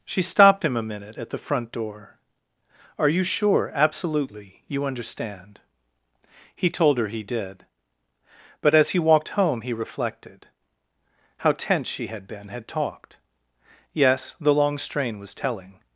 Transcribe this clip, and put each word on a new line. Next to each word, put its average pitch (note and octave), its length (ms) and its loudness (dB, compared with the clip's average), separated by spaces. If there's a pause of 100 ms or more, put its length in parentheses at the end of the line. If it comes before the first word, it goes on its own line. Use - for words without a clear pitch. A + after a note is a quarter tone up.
She - 160 -2
stopped G3 440 6
him C3 100 -2
a A#2 80 -2
minute G#2+ 340 -10
at B2 120 -8
the C#3 80 -6
front B2 340 -4
door: G#2+ 460 -10 (800)
"Are D#3+ 100 2
you E3 140 2
sure, F3 540 2
absolutely, C#3 920 -2
you C#3 180 -4
understand?" G#2+ 800 -6 (920)
He - 160 0
told D3 260 4
her A2+ 100 0
he G#2+ 140 -6
did. G2 460 -6 (920)
But D3 120 4
as D#3 160 4
he F#3 100 0
walked D#3+ 300 4
home D#3 320 0
he A#2+ 120 -6
reflected. A2 760 -8 (880)
How D#3 140 2
tense D3 360 -2
she - 200 -6
had G2 200 -10
been G#2 200 -14
had A#2 200 -10
talked. C3 500 -6 (760)
Yes, C3 460 2
the D3 160 4
long D3 240 2
strain B2 400 -4
was G2+ 160 -12
telling. G2 420 -6 (180)